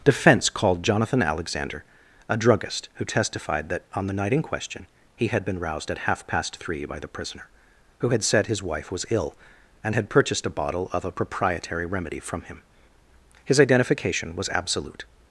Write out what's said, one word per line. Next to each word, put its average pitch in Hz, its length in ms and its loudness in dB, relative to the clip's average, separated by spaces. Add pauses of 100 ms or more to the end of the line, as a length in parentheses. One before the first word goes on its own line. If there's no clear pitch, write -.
Defense - 460 6
called 92 320 2
Jonathan 110 400 2
Alexander, 76 640 -4 (440)
a 110 80 0
druggist 113 600 2
who - 100 -6
testified - 640 -2
that 90 140 -4 (120)
on 95 120 -2
the 98 80 -4
night 101 180 0
in 151 80 2
question - 460 -8 (260)
he 117 140 0
had 101 180 -2
been 95 140 -4
roused 80 320 -4
at - 180 -2
half 95 160 -2
past - 320 -4
three 73 280 -6
by 73 120 -8
the 78 100 -10
prisoner, - 420 -12 (500)
who 123 100 0
had 113 140 2
said 107 240 4
his 101 160 -2
wife 80 280 -4
was 90 200 -6
ill, 90 260 0 (460)
and 110 100 -2
had 113 160 0
purchased - 380 2
a 87 80 -6
bottle 80 360 -2
of 90 140 -2
a 90 60 -4
proprietary 85 760 -2
remedy 87 340 -4
from - 240 -8
him. - 200 -18 (800)
His 135 140 6
identification 123 760 4
was 92 140 -4
absolute. 90 560 -4 (240)